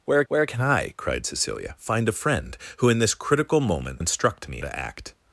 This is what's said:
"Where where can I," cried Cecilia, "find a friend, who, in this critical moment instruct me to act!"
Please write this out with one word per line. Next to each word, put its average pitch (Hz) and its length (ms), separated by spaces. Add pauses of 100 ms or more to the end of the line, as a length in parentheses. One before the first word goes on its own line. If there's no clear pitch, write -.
"Where 143 240
where 151 180
can 120 180
I," 131 340
cried 60 300
Cecilia, 52 520
"find 113 300
a 113 40
friend, - 440 (220)
who, 123 100
in 117 120
this 113 160
critical 151 440
moment 71 440
instruct - 500
me 64 120
to - 180
act!" - 360 (200)